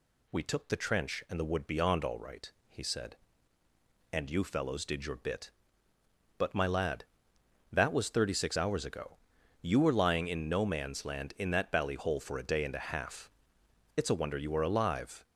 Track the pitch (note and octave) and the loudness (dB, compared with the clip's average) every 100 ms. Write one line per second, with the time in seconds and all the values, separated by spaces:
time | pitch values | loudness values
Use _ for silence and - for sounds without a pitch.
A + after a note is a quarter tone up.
0 | _ _ _ F2+ - C#3+ _ G#2+ - G#2 | _ _ _ -4 -2 -4 _ -4 0 0
1 | C#2+ - - E2+ D#2 E2 C#2+ D#2+ F2 F2 | 0 -8 -6 -4 0 -2 0 2 4 2
2 | C#2 A#1 A#1+ C2 - _ _ - C#2 - | 0 -6 -10 -12 -16 _ _ -10 -6 -6
3 | A#1 - _ _ _ _ _ _ _ _ | -8 -14 _ _ _ _ _ _ _ _
4 | _ D#2+ C#2 F2 F#2 D2+ C2 C#2+ - D2 | _ -4 0 -2 0 -2 -2 -4 -4 -4
5 | C#2+ C2+ C#2 A#1+ - _ _ _ _ _ | -4 -4 -4 -6 -10 _ _ _ _ _
6 | _ _ _ _ F2+ G2+ F#2 F#2 F2+ C2 | _ _ _ _ 0 2 2 2 0 -2
7 | - _ _ _ _ _ _ F2+ A#2+ E3 | -10 _ _ _ _ _ _ 2 4 2
8 | G#2 A#2+ G2+ F2+ D#2+ - F#2+ F#2+ - - | 2 2 2 2 0 0 0 0 -4 -10
9 | B1 - _ _ _ _ E2+ A#2 D#3+ A2+ | -12 -16 _ _ _ _ 4 6 6 6
10 | F2+ E2+ E2+ E2+ D#2 F2 G#2 D#2 C#2 C#2 | 6 4 2 -2 0 2 2 0 -4 -6
11 | D2 C#2 C#2+ - F#2+ F2+ - D#2+ C#2+ C#2 | -6 -6 -8 -4 0 0 2 0 0 -2
12 | - D2+ - C2+ C2+ D#2 D2 C2+ - D#2 | -2 -2 -2 -6 0 0 0 -4 -4 -6
13 | - - - _ _ _ _ _ _ - | -6 -12 -18 _ _ _ _ _ _ -4
14 | - G2 D2+ C#2+ D2 D#2 D#2 G#2+ A2 C#2 | 0 0 0 -2 -2 0 2 2 2 -2
15 | B1 - - | -6 -16 -20